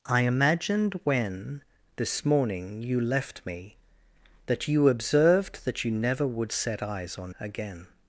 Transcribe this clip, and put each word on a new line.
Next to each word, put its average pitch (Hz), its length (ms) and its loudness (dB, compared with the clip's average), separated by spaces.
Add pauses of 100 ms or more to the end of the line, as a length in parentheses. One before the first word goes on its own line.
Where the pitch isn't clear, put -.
I 123 160 2
imagined 170 800 2
when, 120 580 -2 (340)
this - 300 -4
morning, 107 560 0
you 123 180 -2
left 127 460 -4
me, 92 320 -10 (680)
that - 220 -2
you 147 200 6
observed 156 760 4
that - 180 -4
you 117 80 0
never 123 340 0
would 113 260 -2
set - 300 -4
eyes 98 360 -6
on 92 220 -10
again." 101 480 -8 (200)